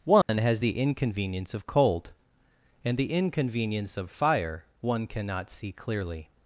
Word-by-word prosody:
One 180 Hz, -, +7 dB
has 115 Hz, 0 st, +3 dB
the 115 Hz, -3 st, +1 dB
inconvenience 105 Hz, -9 st, -1 dB
of 105 Hz, -, -7 dB
cold, 130 Hz, -, +3 dB, 0.7 s
and 120 Hz, +2 st, 0 dB
the 135 Hz, +2 st, +1 dB
inconvenience 120 Hz, -, 0 dB
of 95 Hz, -2 st, -6 dB
fire. 85 Hz, -, +1 dB, 0.2 s
One 115 Hz, -2 st, -1 dB
cannot 100 Hz, -5 st, -5 dB
see 105 Hz, -3 st, -5 dB
clearly. 90 Hz, -7 st, -6 dB
110 Hz, 140 wpm, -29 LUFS, 95-130 Hz, 0.7 s, One